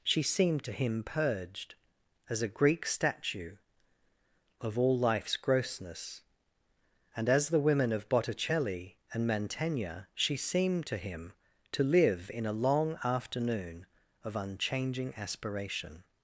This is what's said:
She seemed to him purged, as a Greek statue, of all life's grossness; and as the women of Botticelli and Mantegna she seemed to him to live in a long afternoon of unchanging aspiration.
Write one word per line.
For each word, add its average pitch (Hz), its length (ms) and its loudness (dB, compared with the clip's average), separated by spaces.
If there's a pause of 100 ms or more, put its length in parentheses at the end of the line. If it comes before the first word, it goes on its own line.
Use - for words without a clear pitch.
She - 200 2
seemed 165 400 2
to - 80 -6
him 113 320 -2
purged, 104 720 -4 (520)
as 113 140 -2
a 117 60 0
Greek 143 380 4
statue, - 720 -2 (1000)
of 110 180 -2
all 127 200 6
life's 117 400 2
grossness; - 880 -2 (920)
and 113 120 0
as 143 220 4
the 160 100 4
women 143 320 4
of 107 160 -2
Botticelli 113 920 0 (140)
and 117 160 0
Mantegna 107 840 -2
she - 220 -2
seemed 180 500 0
to 110 120 -4
him 87 360 -8 (380)
to 139 120 0
live 135 500 4
in 117 120 -4
a 107 60 0
long 143 520 2
afternoon 113 840 -2 (380)
of 107 120 -6
unchanging 127 800 -2
aspiration. 101 880 -6 (200)